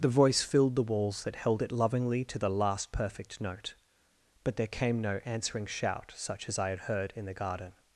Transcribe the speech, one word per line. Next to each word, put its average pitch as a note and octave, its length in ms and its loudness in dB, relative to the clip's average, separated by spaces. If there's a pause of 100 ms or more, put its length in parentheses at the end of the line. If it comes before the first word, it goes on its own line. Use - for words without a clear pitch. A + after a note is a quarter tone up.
The D3 60 4
voice C3 340 6
filled C3+ 340 4
the C3+ 60 4
walls G#2 440 0
that G#2+ 100 -4
held A2+ 260 2
it A#2+ 100 -4
lovingly B2 540 2
to - 140 -8
the G2+ 100 2
last G2+ 420 0
perfect - 480 -4
note, G2 360 -6 (680)
but C3 120 0
there A2+ 100 0
came A#2+ 340 0
no G2+ 260 -2
answering A2+ 420 -4
shout - 480 -4
such - 340 -8
as G#2 80 -4
I F#2+ 120 0
had F#2+ 100 -4
heard G2 360 -4
in G#2+ 100 -8
the F#2+ 100 -8
garden. F#2 380 -6 (220)